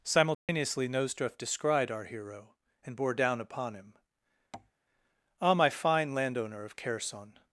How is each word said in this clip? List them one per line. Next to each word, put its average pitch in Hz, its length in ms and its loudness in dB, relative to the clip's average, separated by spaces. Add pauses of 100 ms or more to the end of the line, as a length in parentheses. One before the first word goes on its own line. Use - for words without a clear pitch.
Simultaneously 156 840 2
Nozdrev 131 500 -2
descried 135 540 0
our 110 140 -6
hero 104 500 -12 (280)
and 127 120 -12
bore 131 180 0
down 123 280 2
upon 117 340 -6
him. 101 180 -20 (1500)
"Ah, 185 140 6
my 160 140 6
fine 156 460 0
landowner 117 500 -2
of 107 120 -14
Kherson!" 110 640 -8 (140)